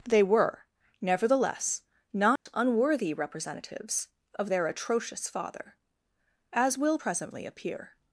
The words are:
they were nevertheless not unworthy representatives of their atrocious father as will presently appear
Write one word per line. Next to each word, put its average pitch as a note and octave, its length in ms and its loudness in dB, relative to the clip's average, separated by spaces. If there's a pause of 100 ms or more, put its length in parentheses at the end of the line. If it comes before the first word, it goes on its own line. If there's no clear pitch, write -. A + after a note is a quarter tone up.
they A3 200 6
were F#3+ 420 2 (340)
nevertheless A3 800 0 (320)
not G#3 400 2
unworthy A#3+ 600 2
representatives - 960 -8 (280)
of G#3 120 -2
their F3+ 180 0
atrocious - 640 -4
father - 480 -10 (760)
as B3+ 260 2
will D4+ 200 2
presently F3 480 -6
appear - 540 -10 (140)